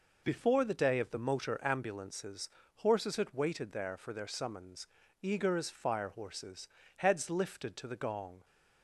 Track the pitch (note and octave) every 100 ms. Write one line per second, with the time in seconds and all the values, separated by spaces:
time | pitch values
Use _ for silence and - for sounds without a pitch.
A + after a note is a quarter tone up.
0 | _ _ - C3+ A#3 C4 A#3+ E3 C#3 B2+
1 | A#2 A#2 B2 C#3 - A2+ C#3 C3+ A2 G2+
2 | F#2+ - G#2 G2+ - - - _ G#3 A3+
3 | A2 - G#3 B2 D3+ E3 A#2 G#2+ F#2+ F#2+
4 | - G#2+ G#2 - B2+ G2+ F#2 F2+ - _
5 | _ _ F#3+ G3+ G3 F3 D3+ - B2+ A2
6 | G2+ A2 G2+ - G2+ F#2 - - - -
7 | F#3 F#3+ - E3+ F#3+ - B2 - B2 A#2
8 | A#2 G#2 F#2+ F#2 - _ _ _